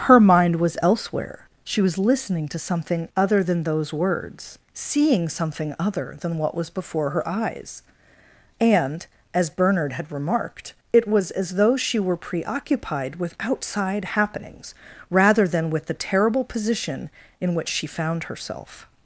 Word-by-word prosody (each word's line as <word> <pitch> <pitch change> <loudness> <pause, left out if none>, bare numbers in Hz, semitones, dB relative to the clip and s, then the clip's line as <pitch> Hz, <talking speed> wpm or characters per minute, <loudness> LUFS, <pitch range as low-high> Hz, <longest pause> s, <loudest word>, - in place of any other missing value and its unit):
Her 255 -1 +11
mind 175 -5 +7
was 170 0 0
elsewhere. 190 +7 0 0.2
She - - -2
was 190 -2 +2
listening 200 - +1
to 165 - -7
something 165 0 -3
other 195 +1 +3
than 175 -2 -1
those 155 -1 -2
words, 175 +5 -3 0.2
seeing 280 - +1
something 155 -2 -4
other 190 +1 -3
than 170 -2 -3
what 155 +1 -2
was 165 -1 -4
before 155 -6 -3
her - - -2
eyes; 220 +6 -5 0.8
and, 175 - +3 0.3
as 180 -3 +1
Bernard 185 -6 +1
had 145 +4 -8
remarked, 150 +12 -4 0.2
it 235 -1 +6
was 210 -4 +2
as 190 -2 -4
though 210 +7 +4
she 250 -3 0
were 185 -3 0
preoccupied 170 - -4
with 175 -2 -5
outside 205 -6 -2
happenings 210 0 -3 0.4
rather 200 +3 +6
than 165 -2 -1
with 160 0 -3
the - - -3
terrible 220 +6 +1
position 230 -2 -3 0.3
in 180 -1 -1
which 165 -2 -2
she - - -1
found 160 +2 -4
herself. - - -11
180 Hz, 150 wpm, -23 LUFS, 165-210 Hz, 0.8 s, Her